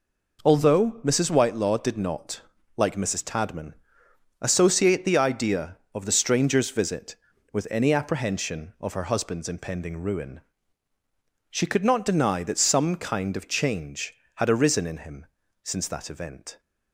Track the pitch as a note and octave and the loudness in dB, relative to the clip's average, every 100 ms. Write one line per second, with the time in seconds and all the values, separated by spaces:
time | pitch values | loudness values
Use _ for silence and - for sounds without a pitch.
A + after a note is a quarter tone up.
0 | _ _ _ _ D3+ D3+ D3 D#3+ A3+ A3+ | _ _ _ _ 4 6 6 4 2 0
1 | C#3+ C3+ F3 D3+ A#2 A2 G2+ A2+ B2+ A2 | -2 0 2 4 4 2 0 0 -2 -2
2 | F#2 D#2+ - - _ _ _ - G2+ G2 | -4 -4 -10 -16 _ _ _ -2 0 0
3 | F#2+ - - A2+ G#2+ F2 D#2 - _ _ | -4 -4 -4 -4 -4 -6 -12 -18 _ _
4 | _ _ _ _ B2 - F3+ - F#3+ F#3 | _ _ _ _ 0 4 4 6 4 2
5 | F#3+ E3 C3+ B2+ A2+ F#2+ E2 - _ A2 | 2 2 2 2 0 0 -2 -14 _ -10
6 | G2 - - B2 C3+ C3 B2 A2+ F2+ F2 | -2 -2 2 2 4 2 2 -2 -2 -4
7 | - - _ _ _ G#2 - A2 C3+ D3 | -10 -20 _ _ _ -6 -2 0 2 2
8 | C#3+ C#3+ A#2 G2 - D#2+ E2 _ G2 F#2+ | 0 -2 -2 -4 -4 -8 -10 _ -6 -6
9 | F2 A2 - F2 D#2+ F2 - F2+ E2+ E2 | -2 -2 -2 -8 -8 -10 -6 -6 -6 -6
10 | F#2 F#2+ C#2 C2 _ _ _ _ _ _ | -4 -4 -8 -14 _ _ _ _ _ _
11 | _ _ _ _ _ - - G3 G#3 B3 | _ _ _ _ _ -4 0 2 2 2
12 | G#3 F3+ A#2 F2+ F2 F#2+ - C#3 D#3 F3+ | 2 2 2 2 -2 0 2 4 2 -2
13 | - G#2+ F#2+ F#2 - - C#3+ F#2+ D2 C#2+ | -4 -2 -2 -4 -4 -2 0 -2 -8 -10
14 | - _ _ - A#2 A#2 D3 B2+ E2+ D#2+ | -10 _ _ -2 2 4 4 2 -2 -6
15 | D#2 C#2+ D#2 _ _ _ - F#2+ - D2 | -10 -14 -18 _ _ _ -8 -6 -6 -8
16 | - D2+ E2 C2 - - _ _ _ | -10 -10 -10 -12 -18 -20 _ _ _